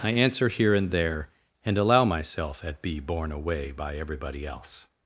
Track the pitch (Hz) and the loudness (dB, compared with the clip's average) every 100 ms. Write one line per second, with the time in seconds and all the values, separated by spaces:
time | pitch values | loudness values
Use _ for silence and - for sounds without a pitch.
0 | 107 120 127 - 123 - 110 101 95 90 | 2 4 2 4 0 4 4 4 2 2
1 | 82 78 76 _ _ _ - 101 104 123 | 0 -2 -8 _ _ _ -2 2 6 6
2 | 120 82 78 - 78 73 85 76 90 76 | 6 0 -2 -4 -4 -6 -10 -6 -6 -6
3 | 71 85 80 73 78 80 69 71 73 73 | -4 -4 -2 -4 -4 -4 -4 -6 -8 -6
4 | 78 71 69 71 73 - - - - _ | -6 -6 -8 -8 -10 -10 -14 -16 -18 _